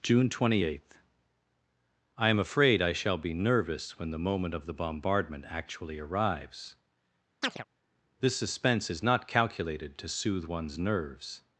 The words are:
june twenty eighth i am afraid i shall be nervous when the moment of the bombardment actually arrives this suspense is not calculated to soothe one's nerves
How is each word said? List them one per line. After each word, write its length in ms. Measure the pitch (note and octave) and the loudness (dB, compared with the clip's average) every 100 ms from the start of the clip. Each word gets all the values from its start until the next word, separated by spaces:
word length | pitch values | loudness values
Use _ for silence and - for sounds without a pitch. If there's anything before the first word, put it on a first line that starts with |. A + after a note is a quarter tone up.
june 280 | - A#2+ B2+ | 4 4 4
twenty 320 | - A#2+ G#2+ | 2 2 4
eighth 380 | E2 C#2+ _ - _ _ _ _ _ _ _ _ _ _ _ - | 2 -2 _ -20 _ _ _ _ _ _ _ _ _ _ _ 0
i 140 | A2+ | 4
am 100 | G#2+ | 4
afraid 400 | F#2 - C#3 G2+ | 2 4 6 6
i 140 | F2 | 4
shall 240 | F2 G#2 F2 | 2 0 0
be 160 | E2 | -2
nervous 640 | E2 G#2+ B2 E2+ D2+ - - | 0 2 2 0 -6 -8 -8
when 140 | E2+ | -6
the 60 | D#2+ | -2
moment 360 | F2+ G2 F2+ | 0 0 -2
of 100 | E2 | -4
the 80 | D2+ | -8
bombardment 720 | D#2 E2 D#2 F2 G2+ D#2 D2 C#2 | -6 -4 -2 0 0 0 -8 -8
actually 500 | E2 - - E2 D#2 | -8 -8 -10 -8 -8
arrives 760 | D2+ F#2+ G#2+ D#2 - - - - _ _ _ _ _ _ B3+ - - _ _ _ _ _ | -4 0 0 -2 -8 -16 -18 -20 _ _ _ _ _ _ -4 -4 -14 _ _ _ _ _
this 160 | C3 - | 0 0
suspense 540 | A2 - C3 A2+ - | -4 0 2 2 0
is 100 | F2 | -2
not 260 | A#2 B2 - | 2 2 2
calculated 680 | A#2+ A#2 - E2 D#2 D2 C#2 | 2 2 0 -4 -4 -8 -10
to 100 | D#2+ | -10
soothe 380 | - A2 F#2+ | -2 0 0
one's 340 | D#2+ E2+ D#2 D2+ | -2 -4 -4 -4
nerves 640 | F#2+ G#2 D2 C2 - - _ | 0 0 -2 -10 -16 -18 _